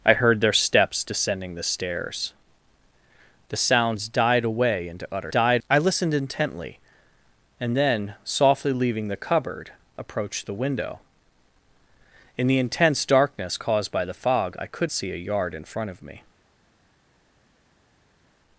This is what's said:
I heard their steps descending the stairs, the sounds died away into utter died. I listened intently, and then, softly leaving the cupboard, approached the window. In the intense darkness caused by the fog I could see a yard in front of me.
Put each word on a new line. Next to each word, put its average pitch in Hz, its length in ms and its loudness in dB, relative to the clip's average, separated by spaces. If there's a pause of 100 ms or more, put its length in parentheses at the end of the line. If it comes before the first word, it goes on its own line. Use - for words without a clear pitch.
I 113 100 6
heard 117 280 4
their 107 120 4
steps - 500 2
descending 92 520 -4
the 85 80 -8
stairs, - 680 -6 (1160)
the - 80 -6
sounds 113 520 2
died 120 340 2
away 110 460 0
into 85 220 -10
utter 87 200 -6
died. 120 400 2
I 143 120 4
listened 170 340 0
intently, 131 640 -4 (840)
and 120 160 0
then, 117 360 0 (100)
softly 139 500 2
leaving 120 360 0
the 98 80 -2
cupboard, 127 540 -4 (280)
approached - 480 -6
the 101 80 -6
window. 120 460 -4 (1400)
In 127 100 2
the 131 100 4
intense 135 480 2
darkness 131 500 2
caused 107 360 -2
by 92 120 0
the 90 100 -6
fog 110 460 0
I 95 60 -6
could - 260 -6
see 90 220 -4
a 87 120 -8
yard 95 280 -2
in 78 100 -10
front 107 280 -6
of 87 120 -16
me. 73 200 -16 (2250)